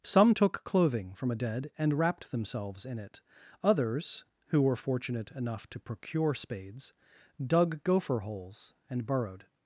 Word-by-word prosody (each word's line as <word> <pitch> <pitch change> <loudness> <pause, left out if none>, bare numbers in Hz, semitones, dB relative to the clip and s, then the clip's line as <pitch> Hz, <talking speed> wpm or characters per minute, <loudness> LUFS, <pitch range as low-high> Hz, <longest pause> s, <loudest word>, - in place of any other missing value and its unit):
Some 205 +4 +8
took 205 -2 +3
clothing 125 - +2
from 125 +6 -3
a 120 - -1
dead 125 +5 -4
and 150 -1 +3
wrapped 165 +3 0
themselves 100 -4 -5
in 125 -3 -7
it; 100 -2 -13 0.4
others, 145 - +1 0.2
who 155 -4 +4
were 135 -2 +4
fortunate 125 -3 -3
enough 120 -5 -6
to - - -9
procure 155 +5 -2
spades, 100 +3 -8 0.5
dug 165 +1 +3
gopher 185 -10 +2
holes, 100 0 -11 0.2
and 125 -3 -4
burrowed. 105 -8 -3
125 Hz, 150 wpm, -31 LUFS, 110-155 Hz, 0.5 s, Some